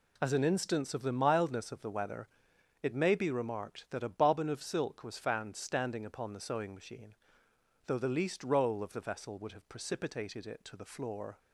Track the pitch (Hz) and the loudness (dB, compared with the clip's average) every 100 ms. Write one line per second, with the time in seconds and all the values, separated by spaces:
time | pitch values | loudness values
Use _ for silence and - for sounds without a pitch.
0 | _ _ 135 139 143 190 - 160 135 139 | _ _ 2 4 4 4 2 0 0 -2
1 | 131 127 139 165 165 123 - 127 113 101 | 0 4 6 6 4 0 -6 -8 -4 -2
2 | 101 113 113 _ _ _ _ _ 139 120 | -4 -6 -12 _ _ _ _ _ -2 4
3 | 165 202 180 123 117 113 107 - - 131 | 4 4 2 0 -2 -4 -6 -12 -8 -4
4 | 117 92 147 156 156 147 - 170 123 - | -4 6 6 6 2 -2 -2 0 0 -4
5 | 120 - 131 113 107 95 - 139 127 117 | -12 -4 0 0 -2 -10 -2 0 0 -2
6 | 107 - 110 101 - 117 101 95 - 113 | -8 -6 -8 -8 -4 -4 -4 -8 -14 -16
7 | 107 - _ _ _ _ _ _ - 131 | -16 -20 _ _ _ _ _ _ -2 0
8 | 127 135 185 - 131 139 123 107 101 120 | 2 2 0 -4 2 4 4 2 -4 -4
9 | 110 101 - 101 107 110 _ 117 - 175 | -4 -6 -6 -8 -8 -12 _ -12 -6 -4
10 | 165 120 104 113 107 - - 101 101 - | -4 -4 -6 -8 -10 -12 -14 -14 -14 -6
11 | 123 104 104 107 _ | -6 -4 -8 -10 _